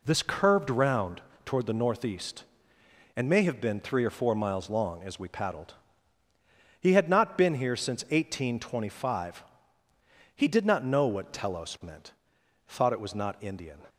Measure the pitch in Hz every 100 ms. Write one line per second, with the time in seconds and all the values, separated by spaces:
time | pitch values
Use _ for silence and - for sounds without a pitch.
0 | - 156 - - 196 202 139 120 139 123
1 | 92 87 - - - 131 113 113 120 113
2 | 117 92 - - - _ _ _ _ -
3 | _ - 127 196 180 123 117 104 - 131
4 | 117 - 120 107 104 95 95 110 101 85
5 | 95 - 92 - 98 80 - - _ _
6 | _ _ _ _ _ _ _ _ 185 190
7 | 165 190 226 - 180 143 127 120 - 120
8 | - 156 160 - 127 117 - 120 104 -
9 | 131 104 87 - - _ _ _ _ _
10 | _ - _ - - 220 202 180 127 139
11 | 139 98 92 - 101 87 82 - 85 76
12 | - _ _ _ _ _ _ - 123 107
13 | 101 104 101 - 104 95 82 73 -